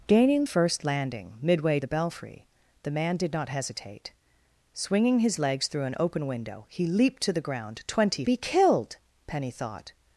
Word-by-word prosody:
Gaining 260 +7 +6
first 170 - +1
landing, 130 -9 -3
midway 160 -2 +3
the 135 - -7
belfry, 160 +2 -5 0.4
the 145 - -5
man 165 +4 -1
did 175 -2 -3
not 150 -5 -3
hesitate. 125 -7 -7 0.6
Swinging 235 +6 +3
his 225 -8 +2
legs 135 -1 +1
through 145 -2 -4
an 130 0 -4
open 165 -3 -1
window, 110 -4 -8
he 180 - -3
leaped 245 +9 +2
to 195 - +2
the 165 - -2
ground 115 -6 -7
twenty 215 -4 +1
be 250 0 +2
killed!" 370 +10 +3 0.3
Penny 145 -5 -5
thought. - - -10
160 Hz, 165 wpm, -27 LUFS, 135-195 Hz, 0.6 s, Gaining